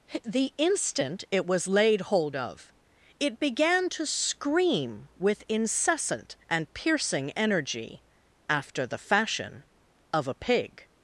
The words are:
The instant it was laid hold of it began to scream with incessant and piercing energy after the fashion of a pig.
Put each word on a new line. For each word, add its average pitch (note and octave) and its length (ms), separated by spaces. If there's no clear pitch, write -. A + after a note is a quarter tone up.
The C4 340
instant C#4 720
it F#3+ 160
was F3+ 220
laid G#3 340
hold D#3+ 340
of B2 380
it C4 180
began D#4+ 520
to D#4 160
scream G#3+ 1080
with G3+ 320
incessant A3 920
and E3 240
piercing D#3 600
energy D#3+ 720
after C#3+ 380
the A#2 120
fashion - 680
of D3+ 120
a C3 80
pig. - 540